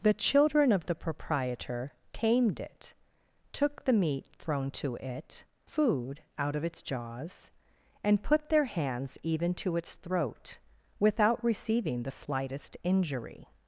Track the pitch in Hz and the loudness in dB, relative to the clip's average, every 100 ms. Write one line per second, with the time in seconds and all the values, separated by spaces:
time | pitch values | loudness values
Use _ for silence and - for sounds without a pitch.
0 | 214 208 - 277 294 294 285 196 - 170 | 4 2 4 4 6 4 4 2 0 -4
1 | 170 156 - 143 127 123 - 120 135 _ | -4 -6 -2 -2 0 -4 -6 -6 -6 _
2 | _ - 226 247 240 147 - _ - - | _ -2 2 4 2 0 -10 _ -18 -18
3 | _ _ _ _ _ - 294 - - 220 | _ _ _ _ _ 0 0 0 2 2
4 | 170 139 - - - 143 135 - 135 120 | 2 -2 -6 -10 -4 -2 -2 -2 -4 -4
5 | 131 127 - - - _ - - 294 139 | -8 -8 -10 -16 -16 _ -6 0 2 2
6 | 123 143 _ - 143 147 160 - - 127 | -4 -10 _ -4 -2 -2 -4 -6 -6 -6
7 | 117 117 160 - - _ _ _ _ _ | -6 -8 -8 -10 -12 _ _ _ _ _
8 | 208 208 - 302 - 311 269 175 139 123 | 2 2 4 2 4 2 2 -2 -2 -2
9 | 135 - 160 156 175 175 185 170 - - | -4 -6 -4 -2 -2 -2 -2 -2 -4 -10
10 | 170 180 127 - - - _ _ _ _ | -2 -2 -2 -4 -16 -16 _ _ _ _
11 | 214 208 214 240 233 214 - 226 190 123 | 2 4 2 2 0 0 0 0 0 -4
12 | 120 - - 135 135 135 - - 180 190 | -2 -4 -2 -4 -2 -6 -8 -4 0 2
13 | 165 131 113 - - _ | 2 -4 -6 -14 -20 _